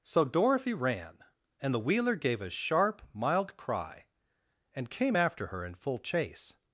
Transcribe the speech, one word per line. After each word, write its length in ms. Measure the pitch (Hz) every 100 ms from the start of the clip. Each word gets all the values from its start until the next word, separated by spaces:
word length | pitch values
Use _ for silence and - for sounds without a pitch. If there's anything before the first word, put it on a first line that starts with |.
So 220 | - 170
Dorothy 480 | 139 160 233 262 254
ran, 460 | 196 127 104 82 - - _ _ _
and 120 | 139
the 60 | 120
Wheeler 360 | 117 214 240
gave 260 | 202 131 113
a 80 | 95
sharp, 520 | - - 160 202 214 -
mild 420 | 104 123 175 190 -
cry 480 | - 107 80 - _ _ _ _ _ _ _
and 140 | - 120
came 280 | - 269 185
after 320 | 170 - 95
her 180 | 92 90
in 80 |
full 240 | 90 143 123
chase. 580 | - 175 107 - - - _